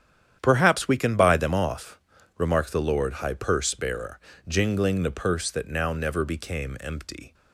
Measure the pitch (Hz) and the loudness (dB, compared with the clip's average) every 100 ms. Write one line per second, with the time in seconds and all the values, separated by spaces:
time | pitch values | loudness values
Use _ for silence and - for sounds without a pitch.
0 | _ _ _ _ 127 127 175 160 - 131 | _ _ _ _ 4 6 6 4 0 2
1 | 123 107 90 82 78 92 82 - - - | 2 4 6 6 2 0 0 -4 -12 -20
2 | _ _ _ - 85 82 76 80 78 71 | _ _ _ -4 2 2 2 -2 0 0
3 | 67 67 76 67 - 78 - - 67 58 | -2 -4 -6 -4 -2 0 -2 -4 -6 -6
4 | 58 - - - - 90 104 98 98 95 | -10 -14 -20 -20 -4 0 0 2 2 2
5 | 82 71 98 82 - - - 80 82 80 | -2 -2 -2 -2 -2 -6 -4 -2 -2 -2
6 | 80 82 76 85 - 82 67 65 73 78 | -2 -2 -4 -6 -6 -8 -6 -10 -10 -10
7 | - - - _ _ | -10 -16 -18 _ _